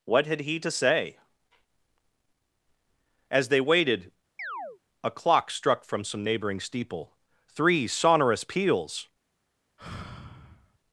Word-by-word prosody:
What 145 - +3
had 155 -1 -3
he 155 +3 -3
to 165 +1 -4
say? 165 - +1 2.1
As 135 -1 +2
they 140 -1 +4
waited, 165 +5 +2 0.9
a - - -2
clock - - +2
struck - - 0
from 105 - -6
some 105 0 -7
neighboring 105 -3 -2
steeple 120 +5 -8 0.4
three 175 -2 +3
sonorous 160 -6 +3
peals! 185 +1 -2
145 Hz, 100 wpm, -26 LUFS, 115-165 Hz, 2.1 s, they